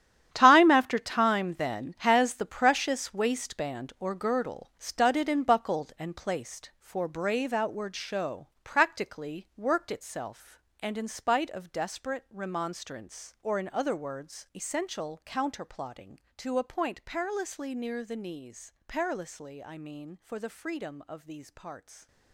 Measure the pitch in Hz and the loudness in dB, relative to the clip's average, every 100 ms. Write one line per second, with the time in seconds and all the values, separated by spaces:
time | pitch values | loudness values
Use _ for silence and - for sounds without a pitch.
0 | _ _ _ - 254 302 339 269 254 226 | _ _ _ 8 12 12 12 8 6 -2
1 | - - 226 208 185 170 143 107 139 - | -2 2 2 2 -2 -2 -2 -2 -6 0
2 | 226 233 247 - 202 - 254 277 - 262 | 6 6 6 0 -8 4 4 4 0 -2
3 | - 196 226 247 - - 147 120 131 - | -4 0 0 0 -6 -4 -4 -4 -10 -6
4 | 185 190 214 247 180 80 - _ - - | -6 -2 0 0 -2 -8 -14 _ -10 4
5 | 240 277 302 294 247 226 - 160 147 - | 4 4 2 2 4 4 4 -2 -2 -8
6 | 165 170 - 170 123 - - _ - 185 | -8 -6 -4 -4 -6 -16 -18 _ -10 -4
7 | 170 160 190 233 269 233 220 202 202 185 | -4 -2 0 0 0 0 -2 -4 -8 -8
8 | - 202 160 98 - _ - 277 320 - | -4 -2 -2 -6 -12 _ 0 4 4 2
9 | 208 - 147 160 - - 220 339 - 202 | -8 -6 -10 -10 -12 -6 0 0 0 -10
10 | - 156 113 110 - - _ _ 214 214 | -8 -8 -8 -12 -20 -20 _ _ -6 -4
11 | 220 - - 247 320 190 180 165 170 - | -6 -4 2 2 2 -8 -8 -4 -4 -6
12 | 262 269 _ 196 190 175 170 175 - 131 | -8 -8 _ -8 -4 -2 -4 -6 -10 -12
13 | 95 - - _ 220 202 190 220 277 175 | -12 -16 -18 _ -2 -2 -2 -2 -2 -2
14 | 143 135 151 - - - - 302 370 - | -6 -10 -12 -18 -16 -12 -6 -4 -4 -6
15 | 151 160 - 262 277 - 175 - 131 120 | -8 -10 -6 -2 -2 -4 -14 -10 -10 -10
16 | 95 135 _ - 254 254 247 - 311 190 | -20 -20 _ -12 -2 -2 -2 -2 -4 -4
17 | - 330 370 415 359 - 277 254 233 240 | -8 -6 -4 -4 -6 -8 -8 -6 -6 -6
18 | 220 226 190 156 127 - - _ - 294 | -6 -8 -8 -10 -12 -18 -20 _ -8 -4
19 | 359 240 165 - 147 143 139 160 151 147 | -2 -4 -8 -14 -14 -14 -14 -12 -12 -12
20 | 147 185 _ 220 214 - 320 320 175 143 | -14 -16 _ -10 -8 -10 -8 -6 -8 -10
21 | - 160 156 151 - - 170 139 - - | -14 -14 -12 -14 -14 -16 -14 -14 -16 -20
22 | - _ _ | -20 _ _